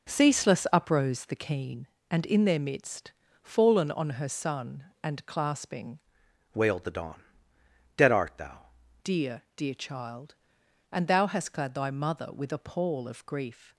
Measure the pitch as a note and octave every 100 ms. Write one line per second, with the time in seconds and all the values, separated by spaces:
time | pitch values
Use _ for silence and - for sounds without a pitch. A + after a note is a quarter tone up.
0 | - - C#4+ C4 - F3+ - F3 - D3+
1 | C3+ B2 - C#3 - C#3 C3 B2 C3+ _
2 | _ E3 D#3+ G#3 G#3 D#3+ C#3 C3+ - -
3 | - _ _ _ - - A3+ G#3+ D3 -
4 | D3+ C3 C#3 - E3 C#3+ B2 C#3 C#3+ _
5 | D#3 C#3 - E3+ D3 D3 - - A2+ B2
6 | _ _ _ _ _ G#2+ A2 F#2 F2+ E2+
7 | E2 - _ _ _ _ _ _ _ -
8 | C#3 G#2+ E2+ - D2 - - _ _ _
9 | - F3+ C3+ A#2 _ - C#3+ C3 - C3+
10 | A#2 A#2+ C#3+ _ _ _ _ _ _ -
11 | E3+ F#3 G3+ F#3 - - C#3 C3+ C3+ C#3
12 | D3 E3 A#2+ A2+ C#3 D3+ - F3 F3+ C#3+
13 | A#2+ A#2 - C#3+ C3 - -